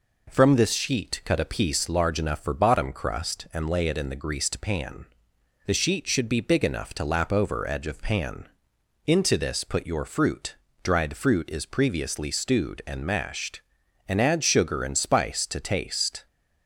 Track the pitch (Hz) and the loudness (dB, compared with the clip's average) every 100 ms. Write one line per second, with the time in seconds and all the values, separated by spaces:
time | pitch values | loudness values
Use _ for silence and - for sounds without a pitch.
0 | _ _ - - 135 131 107 - - 113 | _ _ -4 6 8 8 4 2 -2 -2
1 | - - - 85 - - 90 71 - 85 | -4 -10 -2 0 0 0 0 0 0 2
2 | 85 80 78 76 - 69 107 123 67 - | 2 0 -2 -2 -4 2 4 4 0 -4
3 | 65 55 - - - 82 78 87 82 76 | -4 -4 -6 -8 -8 -4 0 0 0 -2
4 | 69 67 78 71 - - 107 92 67 - | -4 -6 -6 -4 -4 -4 -4 -4 -4 -12
5 | - _ _ _ _ _ - 98 - 185 | -18 _ _ _ _ _ -2 0 0 -2
6 | - - 117 120 - 165 87 60 - - | 0 -2 0 -2 2 2 2 -2 -8 -6
7 | 76 80 80 101 92 57 50 69 76 73 | 0 0 2 2 2 -2 -2 -4 -6 -6
8 | - 104 69 50 - _ _ _ _ _ | -2 0 -2 -8 -16 _ _ _ _ _
9 | - 175 185 82 71 - - 92 82 80 | 2 2 4 0 0 -4 -4 -4 -2 -4
10 | 69 - 139 69 - - _ _ - 87 | -4 0 0 0 -10 -14 _ _ 0 2
11 | 76 73 139 95 76 80 - - 139 85 | 2 0 2 2 0 -8 -4 0 2 0
12 | 67 - 76 - - 127 65 50 - 67 | -4 -4 -4 -4 2 2 0 -6 -8 -6
13 | 76 98 - - - - _ _ _ _ | -2 -2 -4 -8 -10 -12 _ _ _ _
14 | - 98 127 165 - 117 85 69 65 69 | -2 2 2 2 2 2 2 -2 -2 -2
15 | - 123 62 - - - - 90 - - | 2 2 2 -4 -6 -6 -2 -4 -2 -4
16 | - - _ _ _ _ | -4 -6 _ _ _ _